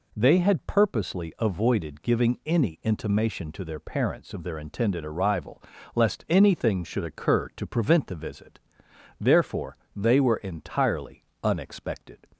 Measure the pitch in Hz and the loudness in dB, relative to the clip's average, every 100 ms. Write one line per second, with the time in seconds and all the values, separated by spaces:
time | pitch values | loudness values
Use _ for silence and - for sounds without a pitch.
0 | _ - 123 180 180 175 - - 208 117 | _ 2 4 4 4 0 0 2 2 0
1 | - 90 82 - 113 85 117 117 80 73 | -4 -6 -6 -2 -2 2 2 2 -2 -6
2 | - 117 120 123 156 170 107 80 113 107 | -2 2 2 0 -2 0 0 -2 -2 -2
3 | 107 101 113 - 80 - 82 78 - 143 | 0 0 0 -2 -8 -6 -8 -8 -6 -4
4 | 120 120 - 101 85 78 80 - 113 87 | -2 -4 -10 -8 -6 -6 -8 -2 0 0
5 | 76 78 98 98 - - - - - - | -4 -2 0 -2 -6 -18 -20 -20 -8 0
6 | 113 - - 180 202 185 113 95 87 - | 0 -2 0 4 4 4 0 0 -2 -4
7 | 82 - - 113 - - 101 127 107 165 | -6 -4 0 0 0 -8 -4 -2 2 2
8 | - 85 78 - - - _ _ _ - | 2 -8 -8 -12 -20 -20 _ _ _ -20
9 | - _ 107 165 - 90 67 - _ 101 | -20 _ 2 2 2 -6 -6 -12 _ -2
10 | 113 135 131 110 95 82 - - 131 82 | 2 4 4 0 -2 -10 -8 -2 0 -2
11 | 65 - _ _ 107 90 69 - - - | -6 -16 _ _ -2 -2 -6 -10 -10 -10
12 | - 60 _ | -12 -20 _